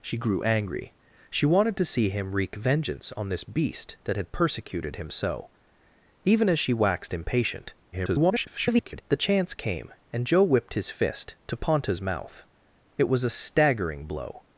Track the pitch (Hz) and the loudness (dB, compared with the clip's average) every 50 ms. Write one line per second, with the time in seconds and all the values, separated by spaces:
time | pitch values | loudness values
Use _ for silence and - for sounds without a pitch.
0 | - - - 117 117 113 98 82 - 113 113 107 104 92 73 - - - _ _ | -6 -6 -6 -2 0 0 0 2 2 2 0 0 0 -2 -6 -6 -8 -10 _ _
1 | _ _ _ _ - _ - - - 147 165 190 214 226 196 - 180 - - 123 | _ _ _ _ -18 _ -2 0 2 4 4 4 4 2 0 -2 -2 0 2 2
2 | 110 98 95 104 98 95 98 98 95 - - 104 107 127 139 160 151 104 69 67 | 2 2 0 -2 -4 -2 0 0 -2 -2 -4 -4 0 0 0 0 0 -4 -6 -6
3 | - - - - 104 98 92 87 - - 104 - 160 101 - - - - - _ | -8 -10 -6 -6 -4 -4 -4 -6 -6 -4 -2 -2 -2 -2 -4 -8 -12 -14 -16 _
4 | _ - 104 101 92 _ - - 170 156 - - - - - 85 80 76 - - | _ -4 -4 -4 -4 _ -2 0 0 0 0 -6 -8 -6 -6 -6 -6 -6 -8 -8
5 | 80 78 - - - 92 76 55 - - _ _ _ _ _ _ _ _ _ _ | -8 -6 -4 -4 -2 -2 -4 -4 -8 -14 _ _ _ _ _ _ _ _ _ _
6 | _ _ _ _ _ 185 220 214 220 196 170 151 - - 120 113 107 101 90 - | _ _ _ _ _ 4 4 6 6 2 2 2 2 0 2 4 4 2 2 0
7 | - - - 82 82 - - 123 113 - - - - - - _ _ _ - 92 | -4 -6 -6 -4 -4 0 0 0 0 0 -4 -8 -12 -16 -20 _ _ _ -6 -4
8 | 92 92 123 131 156 180 202 240 - - - - - - 226 240 - - - - | 0 0 2 4 4 4 2 2 -4 -6 -6 -2 -2 2 2 2 0 -2 -16 -16
9 | _ _ 147 - - - 202 196 180 - - - - 113 90 71 - - - _ | _ _ 0 0 2 2 2 2 2 0 -4 -4 -2 -4 -4 -4 -8 -12 -18 _
10 | _ _ - 117 123 - 165 180 202 180 135 120 - - - 110 95 - - - | _ _ -4 -4 0 4 6 6 6 6 4 4 2 0 -4 -4 -4 -4 -2 0
11 | - 73 - - - - - _ _ - 131 - - - 156 147 - - 120 104 | 0 0 0 -4 -10 -12 -14 _ _ -6 -6 -2 2 2 2 2 2 0 -2 -2
12 | 98 95 90 65 - - - - - _ _ _ _ _ _ _ _ _ _ - | -2 -4 -4 -4 -6 -12 -16 -20 -20 _ _ _ _ _ _ _ _ _ _ 0
13 | 143 90 131 123 123 117 - - - - _ 160 151 147 127 107 92 80 76 71 | 2 4 4 2 2 0 -2 -2 -4 0 _ 4 4 4 4 2 -2 -4 -4 -6
14 | 76 78 80 71 62 - - - _ _ _ | -8 -8 -6 -6 -6 -8 -12 -14 _ _ _